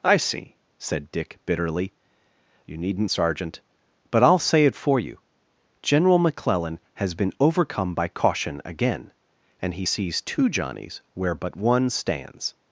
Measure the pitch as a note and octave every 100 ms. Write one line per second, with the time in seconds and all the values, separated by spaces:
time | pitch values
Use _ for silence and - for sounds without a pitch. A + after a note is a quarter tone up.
0 | F3 G3 - - - _ _ _ - D2+
1 | D2 E2 D#2+ - - E2+ E2+ D#2+ G2 _
2 | _ _ _ _ _ _ - D#2+ F2+ F#2+
3 | G#2+ - E2+ D#2 E2 - _ _ _ _
4 | _ A2+ B2+ F3+ - D#3+ D3 - C#3+ C3+
5 | C#2+ A1 _ _ _ _ _ _ - D3
6 | F#3 F3 E3+ - - F#2 E2 E2+ _ -
7 | G2 F2 F#2+ - D3+ E3 D#3 - F#2 F2
8 | E2+ - G#2+ - - C#2+ - D#2+ B2 D2+
9 | B1 _ _ _ _ _ F#2 E2+ F#2 -
10 | F2+ - - - G#3+ B2+ C#2 G#1 G1+ -
11 | _ - F2+ E2 F2+ F2+ A2 B2 B2+ -
12 | - D2 B1+ - - _ _